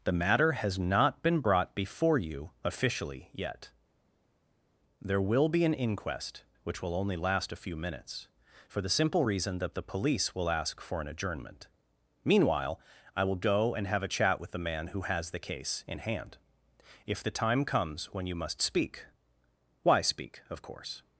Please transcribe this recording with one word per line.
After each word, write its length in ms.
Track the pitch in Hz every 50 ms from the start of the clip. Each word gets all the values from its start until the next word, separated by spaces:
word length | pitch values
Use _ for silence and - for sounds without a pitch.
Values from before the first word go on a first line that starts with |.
| _
The 80 | 98
matter 420 | 90 85 87 92 110 127 151 160 143
has 260 | - - 104 92 95
not 420 | 90 87 95 104 131 143 - -
been 200 | - 165 170 160
brought 340 | 127 107 95 90 90 - _
before 420 | 101 98 - - - 165 165 156
you 320 | 131 87 78 78 69 78 90 _ _ -
officially 680 | 90 - - - 123 - - 95 71 67 65 - - -
yet. 360 | - 92 76 - - - - _ _ _ _ _ _ _ _ _ _ _ _ _ _ _ _ _ _ _ _ _ _ _ _ _ _
There 220 | - 95 98 98
will 300 | 98 98 113 131 151 160
be 120 | 156 170
an 120 | 170 160 160
inquest, 720 | - 127 113 104 92 - 87 67 - - - - - - _ _ _ _
which 180 | 85 82 -
will 140 | - 87 85
only 220 | 90 98 101 92
last 340 | 82 85 92 98 95 - -
a 100 | - -
few 140 | - 87 85
minutes, 540 | 78 82 87 76 - - - - - - _ _ _ _ _ - - - _
for 120 | - 104
the 140 | 92 95 -
simple 300 | - 160 156 - 175 135
reason 340 | 113 101 95 87 101 92
that 160 | 90 90 85 -
the 80 | 95
police 540 | - - - 95 107 151 139 95 - - -
will 160 | 95 90 85
ask 280 | 82 80 73 - - -
for 200 | - - 92 82
an 60 | 76
adjournment. 600 | 73 73 - - 92 85 69 58 52 - - - _ _ _ _ _ _ _ _ _ _ _ _
Meanwhile 560 | - 196 214 160 95 78 71 67 69 76 - - - - - - - _
I 80 | 95 98
will 120 | 95 98
go 380 | 90 98 107 101 104 110 120 -
and 140 | 110 101
have 160 | 95 104 101 92
a 100 | 90 -
chat 260 | - 110 95 92 -
with 120 | 85 -
the 80 | - 90
man 280 | 85 82 80 78 82
who 140 | 82 - 98
has 300 | 90 - 95 85 82 -
the 80 | - 87
case 440 | - - 85 67 67 - - - -
in 100 | - 90
hand. 400 | 73 - 110 113 82 - - - - _ _ _ _ _ _ _ _ _ - - - _
If 180 | - 101 -
the 80 | - 110
time 340 | - - 117 110 120 135 143
comes 420 | - - 117 90 78 76 82 -
when 200 | - - 95 92
you 80 | 90 90
must 260 | 85 80 78 - -
speak, 460 | - - - 185 - - - - - - _ _ _ _ _ _ _ _ _ _ _ _ _ _
why 180 | _ 170 143 101
speak, 400 | - - - - 69 57 - - - -
of 120 | 82 -
course." 420 | - - 50 50 - - - - _ _ _